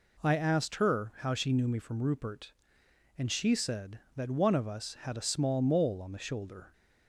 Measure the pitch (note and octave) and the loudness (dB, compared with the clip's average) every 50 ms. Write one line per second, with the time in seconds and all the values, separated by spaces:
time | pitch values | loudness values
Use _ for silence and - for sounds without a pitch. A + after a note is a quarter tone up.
0 | _ _ _ - - D#3 D3+ D3+ D#3 D#3+ D#3+ D#3 - - - - G#3+ G#3 C#3+ G#2+ | _ _ _ -2 2 2 2 4 4 2 2 2 2 -2 0 2 4 4 4 2
1 | G#2+ A2 - - - C3 C3 - - C3+ C3 B2+ B2 A#2+ A#2+ A2+ - - A#2+ A2+ | 0 -6 -10 -6 -2 -2 0 0 2 2 4 4 4 2 0 -2 -4 -6 -4 -2
2 | B2 C#3+ D3 - - G#2+ G#2 - - - _ _ _ _ _ _ _ _ _ _ | 0 0 0 -2 -4 -8 -8 -10 -16 -20 _ _ _ _ _ _ _ _ _ _
3 | _ _ _ - C3 A#2 - - - G#3+ A#3+ A3+ - - A#2+ G#2 G2 G2 A2 A2+ | _ _ _ -4 -2 -2 -2 0 2 2 2 2 0 -4 -4 -6 -6 -12 -14 -16
4 | _ _ _ C3+ B2+ B2 C3 C#3+ F#3 A3 G3 C#3+ A2 G#2+ G#2 G#2+ - - - - | _ _ _ -6 -4 -2 0 2 4 4 4 2 0 -2 -6 -8 -10 -12 -12 -10
5 | - C3 A#2+ A#2 - - - - C#3+ C3+ C3 C3 C3 C3 D3+ F3+ E3+ B2 G2+ F#2 | -10 -8 -8 -4 -4 -4 0 0 0 2 2 2 2 4 4 4 2 2 0 -4
6 | F2+ F#2+ G2 G2 - - C3+ A2 G2+ F#2 G2 F#2+ F2 - _ _ _ _ _ _ | -8 -10 -10 -10 -6 -6 -6 -6 -6 -10 -12 -16 -18 -20 _ _ _ _ _ _
7 | _ | _